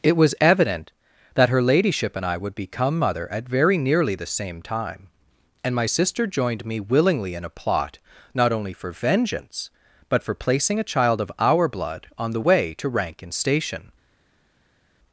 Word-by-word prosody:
It 160 +2 +5
was 155 -3 +5
evident 155 - +4 0.4
that 125 -1 +6
her 130 0 +3
ladyship 135 - +2
and 95 -1 -5
I 90 -1 -1
would 100 +2 -8
become 125 - -2
mother 165 - -1
at 110 +4 -6
very 150 +10 +4
nearly 145 - +2
the - - -9
same 90 -5 -5
time; 110 -2 -7 0.5
and 125 -1 -1
my 120 -2 0
sister 180 - +1
joined 125 - -2
me 110 0 -5
willingly 125 - +2
in 85 0 -8
a - - -7
plot - - -3 0.3
not 120 -1 +3
only 105 -4 -4
for 90 0 -9
vengeance, 200 - -2 0.4
but - - +2
for - - -4
placing 140 +12 +1
a 220 - -1
child 120 - +2
of 100 -5 -5
our - - +4
blood - - -7
on 115 0 -4
the 115 0 -3
way 115 - +3
to 140 - -5
rank 100 - -4
and 90 -1 -10
station. 145 +3 -1
125 Hz, 180 wpm, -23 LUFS, 100-155 Hz, 0.5 s, that